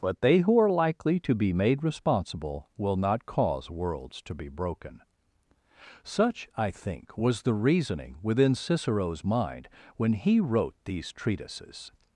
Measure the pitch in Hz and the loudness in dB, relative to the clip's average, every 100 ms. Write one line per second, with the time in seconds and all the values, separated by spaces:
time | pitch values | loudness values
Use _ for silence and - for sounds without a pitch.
0 | 95 - 123 180 180 233 214 175 160 160 | -2 0 4 4 6 4 4 2 0 0
1 | 156 175 - 110 101 90 107 139 160 - | 0 0 0 2 2 4 2 2 0 -2
2 | - 113 - 82 76 71 - - 101 95 | 0 0 -2 -8 -8 -8 -12 -4 -2 0
3 | 98 113 - - 101 67 - 85 87 76 | 2 0 -2 0 0 0 -6 -6 -4 -4
4 | 64 - - 78 71 71 90 82 76 64 | -8 -16 -12 -12 -10 -6 -6 -6 -12 -18
5 | _ _ _ _ _ _ _ _ - - | _ _ _ _ _ _ _ _ -20 -20
6 | - - 240 - - - 104 - 104 78 | -8 0 0 0 -12 -4 -4 -4 -8 -8
7 | - - 120 117 131 107 117 180 139 80 | -10 0 0 2 0 2 2 2 0 -6
8 | 64 69 107 113 135 127 - 170 - 107 | -8 -6 -2 4 4 4 0 -2 0 0
9 | 90 82 95 117 90 64 - - - - | -2 -2 0 0 -2 -6 -16 -20 -20 -2
10 | 160 220 190 226 160 110 82 _ - 92 | 0 2 2 2 4 0 0 _ -8 -6
11 | - - - 98 - - - - - _ | -8 -4 -4 -2 -6 -14 -16 -18 -20 _
12 | _ | _